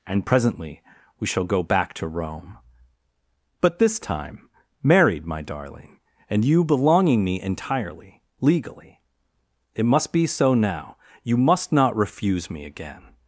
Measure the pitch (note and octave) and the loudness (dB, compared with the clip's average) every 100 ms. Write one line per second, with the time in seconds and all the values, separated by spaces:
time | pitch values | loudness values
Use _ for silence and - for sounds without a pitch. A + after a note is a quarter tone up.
0 | - G2 - C3 A#2 - D#2+ - _ - | -2 -4 2 2 2 -2 -12 -14 _ -20
1 | _ _ G2+ - F2+ F#2+ E2+ F#2+ F2 - | _ _ -4 -4 0 -2 2 0 0 -6
2 | D#2+ E2 D#2 D#2 E2 G#2 _ _ _ _ | -8 -6 -8 -10 -16 -20 _ _ _ _
3 | _ _ _ _ _ _ - C4 A3+ A3 | _ _ _ _ _ _ 0 2 0 0
4 | - D#2 D2 - _ _ _ _ C3+ F#3 | -6 -6 -6 -14 _ _ _ _ 4 6
5 | D3 D#2 E2 D#2 D#2 C#2+ C#2+ - - _ | 4 2 -6 -8 -8 -10 -10 -16 -20 _
6 | _ _ _ G#2 A#2+ E3 D#3+ C#3 C#3+ E3+ | _ _ _ 0 2 2 2 2 4 4
7 | F#3 A#2 F#2 F#2 F#2+ F#2 - C3+ F2 D#2+ | 4 2 0 -2 -4 -6 -4 -6 -6 -12
8 | G2 _ _ _ C3 E3+ A2+ - - _ | -20 _ _ _ 0 0 -4 -16 -20 _
9 | _ _ _ _ _ _ _ - A#2 C#3+ | _ _ _ _ _ _ _ -2 2 2
10 | - E3+ E3 - C3+ B2 G#2 E2 D2 - | 2 0 -2 2 2 4 0 -2 -10 -20
11 | _ - - A#2+ C3 F3+ - D3+ C3 G#2+ | _ -14 -2 2 4 2 2 2 2 0
12 | G2+ - G#2 F#2 - D#2+ D2+ - D#2 C#2 | -2 -2 -2 -2 -4 -12 -12 -14 -14 -14
13 | - _ | -20 _